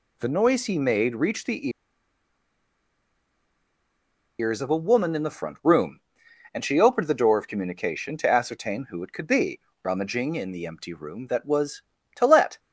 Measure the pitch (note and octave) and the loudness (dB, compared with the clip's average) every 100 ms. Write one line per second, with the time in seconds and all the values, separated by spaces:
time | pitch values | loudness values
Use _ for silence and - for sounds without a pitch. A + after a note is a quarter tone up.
0 | _ _ A#2+ D#3+ A#3 C4 - F3 C3 G#2 | _ _ -4 2 2 2 -2 0 2 2
1 | A#2+ A#2 E3+ A3 - A3 C3 - _ _ | 0 0 -2 -2 -6 -4 -6 -8 _ _
2 | _ _ _ _ _ _ _ _ _ _ | _ _ _ _ _ _ _ _ _ _
3 | _ _ _ _ _ _ _ _ _ _ | _ _ _ _ _ _ _ _ _ _
4 | _ _ _ - A2+ A2 C3 D#3+ E3 A#3+ | _ _ _ -4 -2 -2 0 0 4 2
5 | F3 D#3 D3+ - D2+ - D#3 D#3+ E2+ - | 4 -2 -4 -6 -10 -2 4 4 4 -6
6 | _ _ _ - - - - C#3+ A3+ B3 | _ _ _ -20 -12 -8 0 4 4 4
7 | D3+ B2+ A#2 G#2+ - G#2 F2+ F2 F2+ D#2 | -2 2 4 4 0 -6 -6 -4 -4 -4
8 | - D#3 - A#2+ A#2+ A#2 A2+ G2+ C3+ F2 | -8 -2 2 2 0 -8 -6 -8 -8 -10
9 | F2+ - D#3 C4 E2+ B1 _ _ F#2 F#2 | -8 -10 -2 0 0 -6 _ _ -4 -4
10 | G2 A#2+ C3+ E3 F#2+ F2+ E2 E2 - D#2+ | -4 -4 -4 -6 -6 -8 -8 -10 -14 -12
11 | D2+ F#2+ B2+ B2 C#3+ D3 D3 - _ _ | -12 -12 -4 -4 0 0 0 -6 _ _
12 | _ - B3+ D4 - - _ | _ -2 4 6 4 -8 _